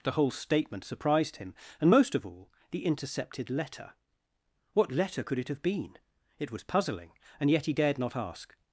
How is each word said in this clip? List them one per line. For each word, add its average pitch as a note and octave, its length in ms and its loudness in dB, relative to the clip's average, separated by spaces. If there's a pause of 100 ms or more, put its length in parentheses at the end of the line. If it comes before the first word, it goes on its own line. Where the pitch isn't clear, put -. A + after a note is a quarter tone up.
The C3+ 80 0
whole C#3 200 2
statement D3+ 520 -2
surprised D3+ 540 0
him, F#2 160 -12 (260)
and, D#3+ 120 8
most B3 260 6
of C3+ 100 -2
all, F2+ 260 -14 (200)
the F3+ 140 -6
intercepted C#3 640 -4
letter. C3+ 440 -6 (800)
What F#3+ 180 2
letter C#3 320 -2
could B2+ 160 -2
it B2 100 -6
have C#3 140 -6
been? F3 340 -2 (400)
It C#3 140 -8
was G#2+ 120 -8
puzzling, G#2+ 480 -2 (280)
and C#3+ 120 4
yet D3+ 140 2
he D#3+ 80 0
dared C#3+ 260 2
not B2 160 -4
ask. G#2 400 -8 (180)